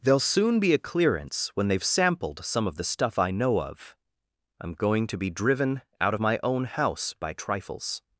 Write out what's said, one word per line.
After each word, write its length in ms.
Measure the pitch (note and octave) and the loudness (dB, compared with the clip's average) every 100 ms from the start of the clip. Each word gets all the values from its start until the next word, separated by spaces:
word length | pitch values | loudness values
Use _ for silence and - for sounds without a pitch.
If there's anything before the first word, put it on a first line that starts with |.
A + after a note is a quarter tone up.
There'll 160 | C3 C#3 | 4 4
soon 400 | - G3 A3 A#3 | 4 2 4 4
be 140 | G3 | 4
a 60 | D3+ | 2
clearance 720 | - E3+ E3 E2+ C#2+ - - | 0 2 2 2 -4 -8 -4
when 140 | - G2+ | -2 0
they've 160 | F#2+ | 0
sampled 600 | - - F3+ F3 D2+ D2 | 2 2 2 2 -4 -6
some 220 | - A#2+ | -4 -2
of 100 | G#2 | -2
the 80 | D#2+ | -2
stuff 360 | F2 - A#2+ - | -6 -2 -2 2
I 100 | F#2 | 0
know 320 | F#2+ B2+ G#2 | 2 2 0
of. 340 | C#2+ - - _ _ _ _ _ _ _ | -2 -10 -20 _ _ _ _ _ _ _
I'm 140 | E2+ | -10
going 320 | E2+ G#2 G#2+ A2 | -2 0 0 -2
to 100 | G2 | -2
be 120 | F#2+ | -4
driven 540 | E2+ A2 C3+ C3+ C3+ _ _ | 0 0 2 0 -2 _ _
out 160 | F#2+ | -2
of 80 | G#2+ | 2
my 180 | A2 A2+ | 0 0
own 220 | B2 B2+ B2+ | 0 -2 -4
house 500 | - C3 D2 - - | -2 -2 -2 -10 -6
by 140 | D#2+ | -8
trifles." 720 | D#2+ - G2+ - C#2 - - _ | -6 -4 -4 -4 -10 -8 -10 _